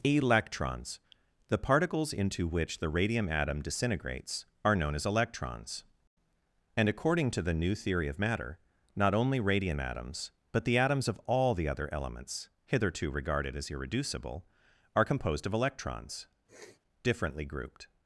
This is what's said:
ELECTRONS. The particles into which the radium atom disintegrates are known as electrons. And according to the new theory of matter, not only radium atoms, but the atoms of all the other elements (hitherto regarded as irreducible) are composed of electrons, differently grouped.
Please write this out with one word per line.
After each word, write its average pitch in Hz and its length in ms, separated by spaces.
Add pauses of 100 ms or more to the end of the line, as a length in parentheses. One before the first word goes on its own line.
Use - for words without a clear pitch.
ELECTRONS. 113 960 (500)
The 107 100
particles 156 520
into 98 360
which 82 320
the 82 100
radium 101 400
atom 73 320
disintegrates 71 840 (180)
are 107 100
known 73 200
as 73 100
electrons. 82 800 (920)
And 110 140
according 160 420
to 98 120
the 85 100
new 85 220
theory 90 320
of 71 100
matter, 98 400 (380)
not 98 180
only 127 260
radium 98 400
atoms, 62 520 (200)
but 113 140
the 120 120
atoms 135 300
of 104 200
all 127 260
the 85 140
other 71 260
elements 65 560 (160)
(hitherto 95 460
regarded 69 440
as 69 140
irreducible) 69 760 (520)
are 110 100
composed 98 420
of 95 80
electrons, 92 720 (760)
differently 78 440
grouped. 69 400 (200)